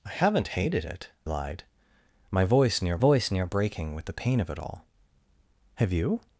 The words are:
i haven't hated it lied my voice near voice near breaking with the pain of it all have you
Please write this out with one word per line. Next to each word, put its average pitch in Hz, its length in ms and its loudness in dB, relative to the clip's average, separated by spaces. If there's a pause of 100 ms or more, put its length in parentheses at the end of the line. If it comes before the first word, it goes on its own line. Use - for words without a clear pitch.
i - 40 -10
haven't 208 400 2
hated 90 360 -2
it - 240 -12 (140)
lied 76 400 -6 (680)
my 95 140 4
voice 123 360 4
near 87 160 0
voice 131 340 4
near 92 140 0
breaking 87 500 -4
with - 100 -10
the - 80 -8
pain 123 280 0
of 87 80 -4
it 69 100 -6
all - 260 -12 (920)
have 98 180 2
you 110 280 0 (180)